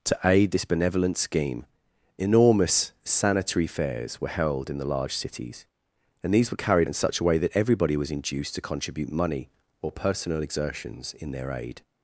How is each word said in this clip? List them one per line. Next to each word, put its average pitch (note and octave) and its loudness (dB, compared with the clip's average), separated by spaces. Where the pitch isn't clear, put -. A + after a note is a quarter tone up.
To - 2
aid F#2+ 6
this F2+ 0
benevolent F2+ 0
scheme, C#2 -4
enormous G#2+ 6
"Sanitary F#2+ 0
Fairs" C2 -4
were C#2 -4
held C#2+ -2
in C#2+ -6
the C#2 -4
large C2+ -4
cities, - -10
and F2+ 0
these A#2 4
were - -6
carried F2+ 4
in - -6
such - -2
a E2+ -2
way E2+ 4
that E2 0
everybody G2 2
was D2 -2
induced C#2+ -4
to - -6
contribute C#2+ -6
money D#2 -2
or D#2 -4
personal F2 -2
exertions C#2 -6
in D2+ -8
their C2 -6
aid. B1 -10